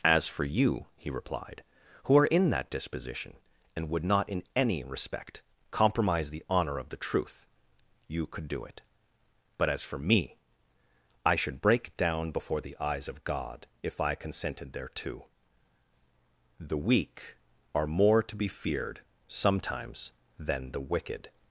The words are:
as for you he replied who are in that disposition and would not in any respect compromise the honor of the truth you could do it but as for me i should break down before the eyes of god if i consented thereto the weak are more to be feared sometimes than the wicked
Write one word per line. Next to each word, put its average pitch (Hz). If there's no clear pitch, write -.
as 80
for -
you 80
he -
replied -
who 139
are 143
in 175
that 69
disposition 62
and 82
would 78
not 98
in 92
any 110
respect -
compromise 92
the 76
honor 80
of 67
the -
truth -
you 80
could -
do 65
it -
but 78
as 71
for -
me 87
i 87
should 69
break 113
down 82
before 76
the 71
eyes 73
of 73
god 62
if -
i 73
consented 73
thereto 65
the 78
weak 95
are 78
more 104
to -
be 101
feared -
sometimes -
than 67
the 69
wicked 71